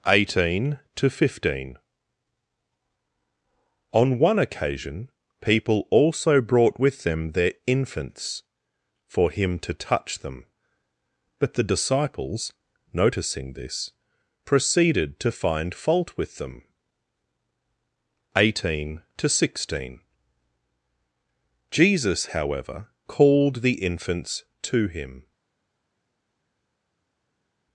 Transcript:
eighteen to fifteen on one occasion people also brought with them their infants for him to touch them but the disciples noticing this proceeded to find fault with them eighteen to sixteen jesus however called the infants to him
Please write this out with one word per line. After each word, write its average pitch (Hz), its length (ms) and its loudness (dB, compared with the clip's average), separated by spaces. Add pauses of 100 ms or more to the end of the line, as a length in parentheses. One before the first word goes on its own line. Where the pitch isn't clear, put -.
eighteen 98 720 2 (160)
to 135 160 2
fifteen 67 640 -2 (2250)
on 123 260 4
one 190 220 4
occasion 76 720 -4 (300)
people 110 500 2
also 143 500 4
brought 120 380 2
with 135 240 0
them 80 300 -2
their 90 180 2 (160)
infants - 760 -4 (640)
for 87 240 2
him 90 300 0
to - 160 -6
touch - 440 -4
them 65 280 -12 (880)
but - 160 -2
the 107 160 -2
disciples 120 840 -2 (400)
noticing 80 600 -2
this 64 380 -10 (520)
proceeded 135 760 2
to 120 120 0
find 82 440 -2
fault 175 420 -2
with - 220 -6
them 62 240 -10 (1700)
eighteen 82 680 0 (160)
to 151 120 0
sixteen 67 680 -4 (1700)
jesus 151 580 2 (100)
however 71 500 -6 (180)
called 143 520 4
the 120 180 0
infants 87 680 -4 (180)
to 110 240 0
him 67 380 -10 (2500)